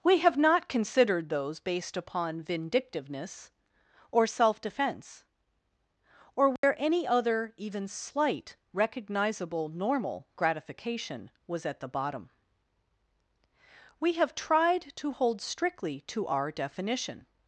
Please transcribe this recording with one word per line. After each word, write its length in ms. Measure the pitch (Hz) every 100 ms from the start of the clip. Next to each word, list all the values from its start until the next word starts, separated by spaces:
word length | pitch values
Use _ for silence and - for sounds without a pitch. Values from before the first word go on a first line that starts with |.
We 140 | 339 370
have 180 | 359 269
not 300 | 311 349 -
considered 600 | 240 208 262 233 175 156
those 300 | 151 139 160
based 360 | 185 180 -
upon 460 | 185 170 180 165 165
vindictiveness, 1080 | 160 170 160 247 254 160 135 139 175 - - _ _ _ _ _ _
or 140 | 233
self 340 | 226 - 226 208
defense, 680 | 208 - 277 110 - - _ _ _ _ _ _ _ _ _ - -
or 140 | - 277
where 260 | 254 277 -
any 260 | 294 349 -
other 460 | 247 233 226 220
even 320 | - 208 196 196
slight, 680 | - - 285 294 151 - - _
recognizable, 960 | 185 220 262 202 202 208 214 175 170 156
normal 580 | 165 202 277 160 92 -
gratification 920 | - 160 156 - - 233 233 - 127 98 _ -
was 180 | 170
at 160 | 156 139
the 80 | 131
bottom. 400 | 139 139 135 87 _ _ _ _ _ _ _ _ _ _ _ _ _ _ - - _
We 140 | 330
have 220 | 330 294
tried 580 | - - 320 339 359 285 -
to 140 | 294
hold 300 | 254 247 220
strictly 600 | - - 349 - 165 139 -
to 180 | 226 -
our 240 | 139 143
definition. 720 | 151 139 - 196 247 - 110 127 _